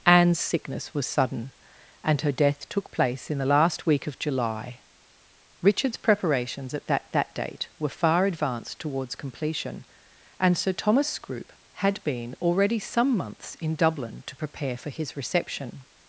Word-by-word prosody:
Anne's 175 -1 +8
sickness 160 -1 -2
was 145 -3 0
sudden, 125 -1 0 0.5
and 150 -2 +3
her 150 -2 +2
death 145 +1 +2
took 200 - -3
place 125 0 0
in 150 - -1
the 135 - -1
last 150 +5 +4
week 150 -4 +3
of 150 - -5
July. 125 -3 -2 0.8
Richard's 220 +6 +4
preparations 140 - +1
at 150 - -5
that - - 0
that - - 0
date - - -5
were 150 -1 -1
far 170 +5 +3
advanced 150 -11 -2
towards 135 -4 -4
completion, 150 +4 -5 0.5
and 180 -1 +5
Sir 190 - +1
Thomas 220 +10 +3
Scroope - - -6 0.2
had 195 0 0
been 125 -4 -3
already 200 +6 +3
some 240 +5 +2
months 185 - -6
in 160 -1 -1
Dublin 155 -7 0
to 130 - -9
prepare 140 -4 -4
for 135 - -8
his 150 0 -6
reception. 140 -3 -3
150 Hz, 155 wpm, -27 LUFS, 135-175 Hz, 0.8 s, Anne's